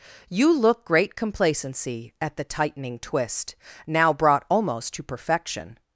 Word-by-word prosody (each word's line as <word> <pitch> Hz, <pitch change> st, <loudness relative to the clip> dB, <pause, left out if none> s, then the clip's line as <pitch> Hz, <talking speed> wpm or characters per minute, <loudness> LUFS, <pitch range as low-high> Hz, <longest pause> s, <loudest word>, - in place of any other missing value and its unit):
You 290 Hz, -, +4 dB
look 235 Hz, -1 st, +3 dB
great 170 Hz, +4 st, +3 dB
complacency 135 Hz, -, -2 dB
at 155 Hz, -2 st, -5 dB
the 150 Hz, -, -4 dB
tightening 135 Hz, -5 st, -4 dB
twist, -, -, -3 dB, 0.3 s
now 160 Hz, 0 st, +4 dB
brought 145 Hz, -1 st, +4 dB
almost 185 Hz, -, 0 dB
to -, -, -9 dB
perfection. -, -, -4 dB
155 Hz, 130 wpm, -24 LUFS, 135-205 Hz, 0.3 s, You